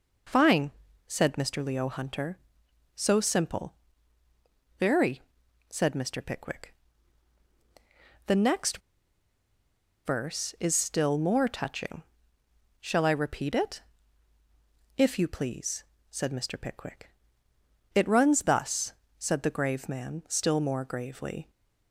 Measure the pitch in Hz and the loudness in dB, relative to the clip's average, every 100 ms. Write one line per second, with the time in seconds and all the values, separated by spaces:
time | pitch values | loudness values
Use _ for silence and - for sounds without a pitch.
0 | _ _ - 247 311 170 143 - - _ | _ _ -2 4 6 6 2 -8 -20 _
1 | _ - 156 143 135 - 135 131 131 131 | _ 2 2 2 -4 -2 -4 -2 -4 -4
2 | 131 - 143 185 _ _ _ _ _ - | -6 -6 -6 -8 _ _ _ _ _ -4
3 | - 208 214 190 160 - - _ _ _ | 2 2 4 0 0 -4 -8 _ _ _
4 | _ _ _ _ _ _ _ _ 185 320 | _ _ _ _ _ _ _ _ 2 4
5 | 196 135 _ _ _ _ _ - 156 151 | 2 -2 _ _ _ _ _ 0 0 0
6 | 127 - - 131 - - - _ _ _ | -6 -6 -8 -10 -8 -12 -12 _ _ _
7 | _ _ _ _ _ _ _ _ _ _ | _ _ _ _ _ _ _ _ _ _
8 | - _ - 196 226 370 - - _ _ | -20 _ 2 4 4 2 -2 -6 _ _
9 | _ _ _ _ _ _ _ _ _ _ | _ _ _ _ _ _ _ _ _ _
10 | - 127 143 - - - 170 160 - 165 | -4 -4 -4 -6 -8 -4 -2 0 0 0
11 | 147 147 160 247 262 - - - - - | 2 2 2 2 0 -2 -8 -8 -10 -12
12 | - _ _ _ _ _ _ _ - 175 | -16 _ _ _ _ _ _ _ -2 2
13 | 160 151 147 - 143 254 427 - _ _ | 2 2 -2 -4 -2 0 -2 -6 _ _
14 | _ _ _ _ _ _ _ _ _ - | _ _ _ _ _ _ _ _ _ 2
15 | 269 - 170 - 127 - - - _ _ | 2 4 -2 -2 -6 -4 -8 -8 _ _
16 | _ - 139 131 - - - - - - | _ -6 -4 -4 -6 -8 -10 -10 -14 -14
17 | - _ _ _ _ _ _ _ _ 202 | -20 _ _ _ _ _ _ _ _ 0
18 | 190 220 285 285 - 139 - - - _ | 4 4 6 4 4 2 0 -6 -6 _
19 | _ _ - 151 151 147 135 131 - 131 | _ _ -2 0 0 0 -2 -2 -6 -8
20 | 127 151 - - 165 151 143 135 131 123 | -8 -10 -6 -2 2 2 2 -2 -4 -8
21 | 123 131 143 - - _ _ _ _ | -8 -8 -8 -8 -12 _ _ _ _